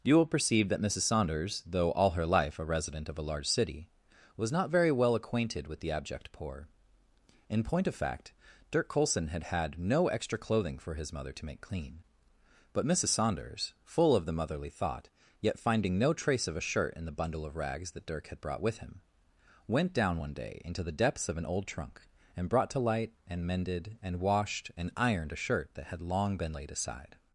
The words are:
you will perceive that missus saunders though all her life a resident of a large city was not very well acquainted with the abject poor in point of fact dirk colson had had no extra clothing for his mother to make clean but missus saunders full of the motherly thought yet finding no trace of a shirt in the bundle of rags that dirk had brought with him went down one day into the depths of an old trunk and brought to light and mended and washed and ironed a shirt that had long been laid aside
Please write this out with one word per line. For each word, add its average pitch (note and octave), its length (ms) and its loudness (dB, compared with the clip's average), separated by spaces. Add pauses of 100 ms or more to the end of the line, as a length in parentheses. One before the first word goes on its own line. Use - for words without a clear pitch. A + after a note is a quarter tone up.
you C3 120 8
will E3 100 8
perceive A2+ 440 4
that F2 120 2
missus G2 240 2
saunders F#2 640 2
though F2 260 4
all F#2+ 200 6
her E2 140 0
life E2 320 2
a E2 60 -6
resident D#2+ 460 -2
of D2+ 80 -8
a D#2 100 -6
large D2+ 180 -4
city D#2 440 -2 (480)
was A2 120 -2
not D3 200 -2
very E3+ 200 4
well B2 240 4
acquainted A2 540 -2
with D2+ 120 -8
the D#2+ 120 -2
abject C#2+ 400 -6
poor C#2+ 360 -10 (840)
in A2 140 2
point F3 220 0
of D#3+ 80 0
fact - 380 -4 (380)
dirk E3 180 0
colson C#3+ 400 2
had D#2 160 -4
had D#2+ 340 -2
no B2+ 300 2
extra - 300 -2
clothing F2+ 400 0
for - 160 -8
his D#2 180 -6
mother C2+ 220 -8
to - 100 -10
make C#2+ 160 -10
clean D#2 420 -8 (720)
but G2+ 140 0
missus F3 240 2
saunders F#2+ 640 -2 (100)
full D#3 320 4
of F2+ 80 2
the D#2+ 80 -2
motherly D#2 380 -4
thought - 400 -6 (320)
yet - 180 0
finding F#2+ 380 2
no C#3 160 4
trace C3+ 340 0
of D#2+ 80 -4
a E2 60 -2
shirt - 340 0
in E2 80 -8
the D#2+ 80 -6
bundle D#2+ 320 -4
of D2+ 120 -8
rags D2+ 360 -4
that - 140 -12
dirk D#2 220 -6
had - 120 -12
brought C#2+ 220 -6
with A2 160 -2
him - 240 -14 (680)
went E3 240 2
down F#2 260 2
one D2 180 -4
day A#1 300 -10
into F2 200 -6
the E2 80 -4
depths A2+ 360 0
of D#2+ 80 -2
an E2 100 -4
old F#2+ 200 -2
trunk - 360 -8 (340)
and F2+ 120 -2
brought A2+ 220 4
to C#3 80 -2
light A2+ 360 0 (120)
and F2 180 -4
mended F#2 560 -2
and F2+ 200 -4
washed G2+ 560 0
and E2+ 200 -4
ironed F#2 360 0
a D#2+ 40 -6
shirt - 380 -2
that C#2+ 120 -10
had F2 140 -8
long F#2+ 360 0
been E2 160 -2
laid D2 220 -8
aside - 440 -8 (200)